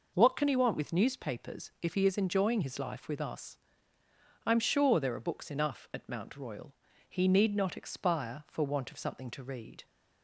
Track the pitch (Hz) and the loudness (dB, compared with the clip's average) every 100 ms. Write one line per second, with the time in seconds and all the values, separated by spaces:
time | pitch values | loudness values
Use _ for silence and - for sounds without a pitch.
0 | _ - 240 - 285 262 247 - 147 170 | _ 6 6 6 0 4 2 0 0 2
1 | 247 - 156 123 - 117 - _ 170 196 | 2 0 -6 -6 -8 -10 -12 _ -4 2
2 | 196 190 185 196 202 233 135 - 123 120 | 2 2 0 2 2 0 -2 -4 -6 -6
3 | - 143 139 120 - - _ _ _ _ | -6 -4 -4 -6 -14 -18 _ _ _ _
4 | _ _ _ _ - 233 - 285 285 180 | _ _ _ _ 0 2 2 2 4 4
5 | 131 117 113 - - 143 147 117 - - | 2 -2 -4 -4 -6 -2 -2 -2 -12 -12
6 | - 117 101 143 127 104 147 _ _ _ | -6 -8 -8 -10 -8 -8 -12 _ _ _
7 | _ - 185 190 220 202 190 - - - | _ 2 4 6 4 2 -2 -4 -12 -2
8 | 180 160 117 135 - - 139 143 123 - | 0 0 -2 -8 -8 -4 0 0 -4 -6
9 | 147 - 131 - 127 127 110 - - _ | -6 -6 -10 -10 -8 -8 -10 -16 -20 _
10 | _ _ | _ _